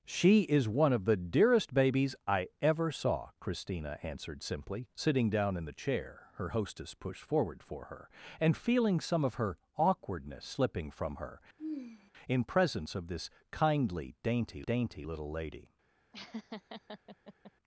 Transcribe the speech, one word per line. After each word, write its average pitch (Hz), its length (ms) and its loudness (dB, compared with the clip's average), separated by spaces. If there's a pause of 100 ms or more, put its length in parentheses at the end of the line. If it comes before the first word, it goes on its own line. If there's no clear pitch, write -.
"She 202 360 6
is 147 260 4
one 131 260 4
of 101 120 0
the 110 100 6
dearest 139 600 4
babies 135 400 4 (100)
I 95 220 0 (120)
ever 160 320 2
saw," 82 380 -2 (100)
Christina 82 600 -6
answered 78 400 -8
simply, 98 540 -6
sitting 131 340 2
down 101 260 2
in 85 100 -4
the 76 80 -8
chair - 600 -6
her 87 140 -6
hostess - 460 -4
pushed - 260 -10
forward 101 400 -2
for 69 240 -12
her, - 240 -16 (300)
and 160 180 4
feeling 233 420 2
some 160 240 0
of 131 120 0
her 101 240 -2 (180)
awkwardness 85 680 -2
slipping 98 460 -2
from 73 280 -6
her, - 220 -10 (880)
in 127 180 2
presence 135 500 0
of 87 140 -6
this 87 200 -6 (220)
kindly, 104 720 0
dainty 113 420 -2
dainty 117 400 -2
little 76 280 -6
lady. 78 420 -8 (1900)